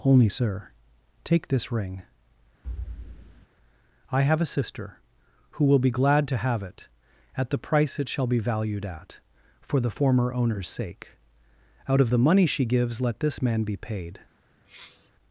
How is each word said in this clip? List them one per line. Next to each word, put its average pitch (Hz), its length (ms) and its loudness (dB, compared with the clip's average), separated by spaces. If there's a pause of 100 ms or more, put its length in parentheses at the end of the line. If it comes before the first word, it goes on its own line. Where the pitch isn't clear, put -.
Only, 127 260 8
Sir, 104 420 -2 (560)
take 165 220 0
this - 240 -2
ring. 95 320 -6 (2000)
I 131 100 0
have 156 200 2
a 170 40 2
sister, - 560 -6 (520)
who 151 120 2
will 139 140 6
be 127 120 2
glad 139 380 2
to 135 80 -2
have 113 260 -2
it, - 240 -14 (500)
at 131 140 -2
the 139 60 0
price 151 420 0
it 139 80 -2
shall 131 200 -2
be 120 120 2
valued 107 460 -2
at, 82 320 -12 (440)
for 135 200 0
the 117 100 0
former 127 460 2
owner's 117 340 -2
sake! - 400 -8 (800)
Out 135 140 4
of 117 100 2
the 120 80 4
money 170 280 4
she - 180 -2
gives, 120 360 -2
let 123 200 -2
this 151 200 -2
man 113 220 0
be 104 140 -4
paid! 90 440 -10 (1120)